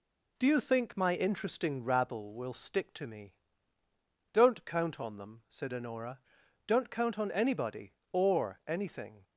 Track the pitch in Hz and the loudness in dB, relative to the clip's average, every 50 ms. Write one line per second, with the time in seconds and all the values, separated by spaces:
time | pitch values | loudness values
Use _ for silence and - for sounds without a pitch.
0 | _ _ _ _ _ _ _ _ 247 269 311 285 - - 262 254 240 - - 202 | _ _ _ _ _ _ _ _ 4 4 4 4 4 4 2 2 2 -2 -2 0
1 | 185 180 180 - 185 190 202 - - 180 - - - - - 131 117 123 127 127 | 0 0 2 2 0 0 0 -2 -4 -6 -4 -2 -2 -2 -2 -2 0 2 2 2
2 | 127 - 127 110 104 104 104 117 123 127 123 - - - - 196 - _ _ - | 2 2 -2 -8 -8 -10 -10 -8 -8 -8 -8 -10 -14 -4 -4 -4 -4 _ _ -12
3 | 151 117 110 107 104 98 _ _ _ _ _ _ _ _ _ _ _ _ _ _ | -12 -10 -12 -14 -16 -18 _ _ _ _ _ _ _ _ _ _ _ _ _ _
4 | _ _ _ _ _ _ - 214 240 254 226 - _ - - 170 165 165 - - | _ _ _ _ _ _ 6 6 8 8 6 0 _ -4 -2 0 0 0 -4 -6
5 | 131 110 107 101 98 104 113 113 _ _ - - 143 131 123 123 120 120 117 113 | -8 -8 -8 -10 -12 -12 -14 -20 _ _ -10 -8 -8 -6 -6 -6 -6 -8 -8 -8
6 | 113 120 135 - _ _ _ _ _ _ _ _ _ - 214 247 254 - - 226 | -8 -10 -10 -14 _ _ _ _ _ _ _ _ _ 2 2 2 2 0 -4 -2
7 | 240 233 - 214 214 196 - 190 226 269 254 147 127 110 104 110 110 - _ _ | -2 -2 0 -2 -4 -2 0 0 0 2 0 0 -2 -4 -4 -8 -14 -14 _ _
8 | _ _ - 185 185 196 185 156 120 98 95 _ _ - 165 185 202 175 - - | _ _ 0 2 4 4 4 4 2 0 -4 _ _ -6 -4 -4 -4 -6 -6 -10
9 | 110 101 107 104 95 _ _ | -12 -12 -14 -20 -20 _ _